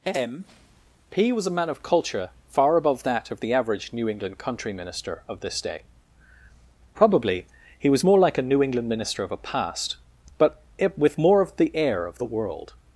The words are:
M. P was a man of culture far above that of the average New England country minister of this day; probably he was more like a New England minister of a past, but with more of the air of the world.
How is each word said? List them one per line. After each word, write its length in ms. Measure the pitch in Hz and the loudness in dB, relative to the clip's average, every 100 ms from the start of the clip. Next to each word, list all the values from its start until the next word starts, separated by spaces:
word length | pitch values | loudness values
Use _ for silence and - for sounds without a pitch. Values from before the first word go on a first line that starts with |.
M. 420 | - 151 117 139 - - _ _ _ _ _ | -4 -4 -4 -8 -16 -20 _ _ _ _ _
P 200 | - 226 | 0 0
was 140 | 233 | 0
a 60 | 190 | -2
man 180 | 175 165 | -2 -4
of 140 | 139 | -6
culture 480 | - 170 - 107 92 - _ | 0 0 0 -6 -8 -12 _
far 260 | - 139 | 2 4
above 280 | 170 147 131 | 4 2 0
that 260 | 131 117 - | -2 -4 -4
of 100 | 113 | -8
the 140 | 113 | 0
average 400 | 127 113 101 - | 0 0 -4 -4
New 160 | 117 113 | -4 -4
England 300 | 107 98 95 | -4 -8 -6
country 340 | - 120 117 | -8 -6 -8
minister 480 | 95 87 - - 82 - | -8 -10 -10 -10 -10 -10
of 140 | 98 | -10
this 200 | 95 - | -8 -6
day; 220 | - 80 - _ _ _ _ - - - _ _ _ | -8 -10 -14 _ _ _ _ -20 -20 -20 _ _ _
probably 500 | - 214 180 110 90 - _ - _ | 4 4 4 2 -4 -8 _ -20 _
he 100 | 143 | 2
was 160 | 139 | 4
more 160 | 180 196 | 6 6
like 200 | 175 143 | 6 2
a 40 | |
New 220 | 131 139 | 0 2
England 240 | 139 120 117 | 2 0 -2
minister 360 | 110 104 - | -4 -4 -6
of 80 | 95 | -6
a 40 | 95 | -6
past, 600 | - 131 87 - - - _ _ - - | -6 -4 -4 -6 -10 -10 _ _ -20 2
but 260 | 151 - _ - 190 | 2 2 _ -4 -4
with 220 | 165 147 - | 2 0 4
more 240 | 165 202 | 4 4
of 100 | 185 - | 2 0
the 180 | 165 | 0
air 300 | 156 147 98 | 0 -2 -2
of 140 | 87 - | -4 -8
the 60 | |
world. 500 | 120 113 104 78 78 - _ | -6 -4 -6 -8 -14 -20 _